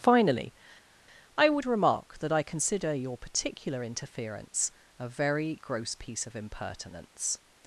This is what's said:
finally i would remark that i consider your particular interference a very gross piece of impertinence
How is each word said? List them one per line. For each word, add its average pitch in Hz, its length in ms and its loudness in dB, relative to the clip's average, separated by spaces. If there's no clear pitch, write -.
finally 175 500 6
i 302 140 6
would 285 160 0
remark 196 540 2
that 156 160 0
i 156 80 4
consider 165 520 -2
your 127 220 -4
particular - 680 -6
interference 110 880 -6
a 123 80 -6
very 147 480 0
gross 117 400 -6
piece - 300 -8
of 117 100 -12
impertinence - 1000 -8